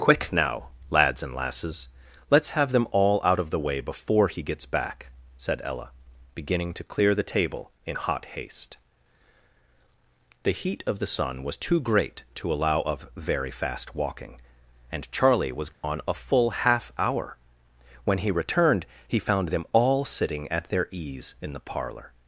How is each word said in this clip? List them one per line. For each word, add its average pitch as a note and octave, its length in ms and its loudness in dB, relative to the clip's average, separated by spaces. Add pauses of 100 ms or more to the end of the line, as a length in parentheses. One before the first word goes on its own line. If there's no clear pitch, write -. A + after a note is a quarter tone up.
"Quick, - 320 2
now, C2 360 0 (200)
lads D2 320 4
and C#2 100 -8
lasses, C2 580 -6 (420)
let's D3+ 260 4
have C#3 140 2
them B2 200 4
all G2+ 320 4
out F2+ 140 6
of E2 140 -2
the F2 80 0
way C#2+ 200 -2
before G2+ 500 2
he - 120 -8
gets D2+ 240 -6
back," - 460 -4 (260)
said - 260 -4
Ella, B1+ 280 -6 (420)
beginning E2+ 400 -4
to - 100 -10
clear G#2 300 2
the G2+ 80 2
table E2+ 500 -2 (140)
in D#2 120 -6
hot - 320 -4
haste. - 500 -12 (1700)
The G2 100 2
heat - 340 -4
of G#2 120 -2
the G2 80 -2
sun C2 360 -2
was C#2 140 -6
too E3+ 240 0
great G#2+ 420 0 (120)
to E2 180 -2
allow D#2 300 2
of D2 340 -4
very D2 340 -2
fast - 420 -6
walking, C2 480 -6 (480)
and C#2+ 220 -8
Charlie G#2+ 400 4
was C#2 180 -6
gone D2+ 380 -6
a E2+ 60 0
full A#2+ 380 2
half - 460 0
hour; A#2+ 400 -2 (680)
when G2 140 2
he G2 120 0
returned G2+ 540 4 (200)
he A2+ 140 0
found G2 300 2
them E2+ 240 -2
all C3+ 320 4
sitting D2+ 440 0
at - 200 -4
their F#2 240 0
ease C#2+ 480 -6
in D#2+ 100 -6
the C#2 80 -8
parlor. A#1+ 540 -8 (140)